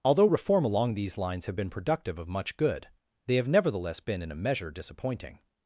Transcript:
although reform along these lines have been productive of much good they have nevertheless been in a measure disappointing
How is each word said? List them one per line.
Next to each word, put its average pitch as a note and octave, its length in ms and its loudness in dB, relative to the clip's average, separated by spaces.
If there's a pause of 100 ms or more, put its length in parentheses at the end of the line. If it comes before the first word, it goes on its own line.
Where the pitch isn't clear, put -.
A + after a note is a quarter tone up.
although D3 220 6
reform F#3+ 400 4
along A2 300 2
these G2+ 240 -4
lines F2+ 280 -4
have F#2 100 -6
been F#2+ 160 -4
productive F#2 480 -4
of E2+ 100 -10
much F#2 280 -6
good B2 320 -2 (360)
they B2+ 120 2
have B2+ 120 0
nevertheless A2+ 500 2
been G2 220 -4
in E2 100 -8
a D2 40 -8
measure F2+ 360 -4
disappointing F2+ 680 -10 (260)